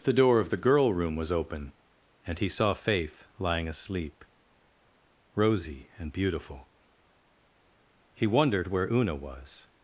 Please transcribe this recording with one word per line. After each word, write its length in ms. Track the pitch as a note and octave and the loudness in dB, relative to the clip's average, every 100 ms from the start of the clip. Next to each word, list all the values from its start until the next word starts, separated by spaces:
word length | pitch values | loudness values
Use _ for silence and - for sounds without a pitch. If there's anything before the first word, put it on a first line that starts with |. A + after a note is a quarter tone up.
The 100 | - | 2
door 260 | A#2+ C3 A#2 | 4 6 6
of 100 | G2 | 2
the 80 | F#2 | 0
girl' 360 | A#2+ C#3+ C3 | 4 4 4
room 220 | F2+ E2+ | 2 -2
was 160 | D#2+ D#2+ | -2 0
open 420 | E2+ D2+ D#2+ C#2+ _ _ _ _ _ | -2 -2 -8 -10 _ _ _ _ _
and 140 | - E2+ | -10 -4
he 100 | F#2+ | -4
saw 240 | - G#2+ | 0 0
Faith 520 | F#2+ - G2 D#2 - - - | 0 0 0 -2 -10 -20 -6
lying 300 | F2+ E2+ E2 | -2 -2 -2
asleep, 580 | D#2 - F#2 D2+ _ - _ _ _ _ _ _ _ _ _ _ | -6 -6 -6 -6 _ -20 _ _ _ _ _ _ _ _ _ _
rosy 540 | - G#2+ G#2+ D2+ C#2 B1+ - | 2 2 2 -4 -12 -18 -10
and 120 | D#2+ | -8
beautiful. 580 | F#2 F#2+ D#2 - C2+ - _ _ _ _ _ _ _ _ _ _ _ _ _ _ | -2 -2 -2 -8 -18 -20 _ _ _ _ _ _ _ _ _ _ _ _ _ _
He 120 | - | -4
wondered 420 | A2 A#2 D3+ G2 E2+ | 2 4 4 2 0
where 240 | F#2 F#2+ | -2 0
Una 240 | B2 G#2+ | 0 0
was. 540 | D2 C#2 C2+ C2+ - - _ | -2 -10 -14 -16 -16 -18 _